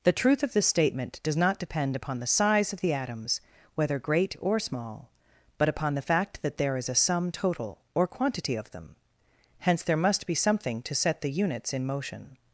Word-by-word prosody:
The 180 Hz, -, +6 dB
truth 265 Hz, +8 st, +3 dB
of 285 Hz, -4 st, -2 dB
this 210 Hz, -2 st, +4 dB
statement 130 Hz, -7 st, +2 dB
does 155 Hz, 0 st, -1 dB
not 180 Hz, +3 st, +3 dB
depend 150 Hz, -6 st, -3 dB
upon 135 Hz, -1 st, -6 dB
the 120 Hz, -, -8 dB
size 210 Hz, -, +4 dB
of 190 Hz, -, -9 dB
the 175 Hz, -4 st, +1 dB
atoms, 120 Hz, -4 st, -2 dB, 0.4 s
whether 150 Hz, -3 st, 0 dB
great 160 Hz, +8 st, 0 dB
or 210 Hz, +5 st, +1 dB
small, 120 Hz, -, -7 dB, 0.5 s
but 150 Hz, 0 st, +3 dB
upon 150 Hz, -1 st, -2 dB
the 140 Hz, -, -2 dB
fact 170 Hz, +7 st, -1 dB
that 150 Hz, -, -4 dB
there 140 Hz, -2 st, 0 dB
is 125 Hz, -, -4 dB
a 125 Hz, -, -5 dB
sum 175 Hz, +5 st, +4 dB
total 165 Hz, -, -4 dB
or 180 Hz, +3 st, +3 dB
quantity 255 Hz, -, -2 dB
of 110 Hz, -, -9 dB
them. 80 Hz, -4 st, -16 dB, 0.6 s
Hence 175 Hz, -2 st, +2 dB
there 165 Hz, -2 st, +1 dB
must 195 Hz, +4 st, +2 dB
be 170 Hz, -, -2 dB
something 150 Hz, -, +1 dB
to 145 Hz, -, -6 dB
set 160 Hz, +4 st, +2 dB
the 145 Hz, -, -3 dB
units 175 Hz, -2 st, -2 dB
in 130 Hz, -1 st, -3 dB
motion. 135 Hz, -1 st, -7 dB
155 Hz, 205 wpm, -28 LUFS, 130-185 Hz, 0.6 s, The